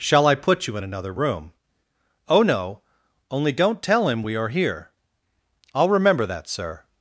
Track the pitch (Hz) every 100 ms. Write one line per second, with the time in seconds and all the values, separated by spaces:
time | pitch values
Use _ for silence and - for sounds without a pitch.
0 | - 147 147 139 - 175 - 104 98 95
1 | 95 95 147 90 80 _ _ _ _ _
2 | _ _ - 175 220 110 92 104 _ _
3 | _ _ _ 135 151 135 190 226 - 233
4 | 180 113 110 110 110 165 160 80 82 _
5 | _ _ _ _ _ _ _ 135 175 202
6 | 196 156 101 87 - - 85 82 _ _